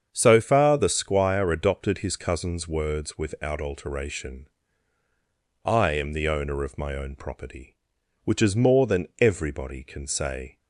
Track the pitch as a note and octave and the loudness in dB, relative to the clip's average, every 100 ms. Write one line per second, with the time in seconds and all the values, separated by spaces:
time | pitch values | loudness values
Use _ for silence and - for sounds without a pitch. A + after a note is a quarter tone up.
0 | _ - A#2+ A2+ - C#3 D3 D3 F2 - | _ 2 6 6 6 4 6 4 2 0
1 | - G2 F#2+ G2 F#2 D#2+ G2 F2+ - F#2+ | 0 2 2 2 0 2 0 0 -2 -2
2 | F#2+ - - E2+ F2+ F2 E2 D#2 D#2 D2+ | -4 -6 -4 -4 -4 -6 -4 -4 -2 -4
3 | D2+ - D#2 - D2+ D2 D2 C#2 - C#2 | -6 -8 -8 -6 -8 -6 -6 -8 -8 -8
4 | C#2+ - C2+ C2 C#2+ _ _ _ _ _ | -8 -8 -12 -14 -18 _ _ _ _ _
5 | _ _ _ _ _ _ - A2+ F#2 D2+ | _ _ _ _ _ _ 0 2 2 0
6 | D2 D2+ D2+ D2+ C#2+ C#2+ C#2 - D2 C#2 | -2 -2 0 0 -2 -4 -6 -6 -6 -6
7 | C#2 C#2 - C2 C#2+ C2+ C2 _ _ _ | -8 -10 -12 -12 -14 -16 -20 _ _ _
8 | _ _ - G#2+ A2 G2+ B2+ C3 B2 F#2 | _ _ -4 2 2 4 4 4 4 0
9 | E2 _ A#2+ E2+ D#2 C#2 C2+ C2+ C2+ C#2+ | -2 _ 2 2 -6 -6 -10 -12 -14 -12
10 | C#2+ - C#2+ C2 B1+ _ | -8 -6 -4 -6 -12 _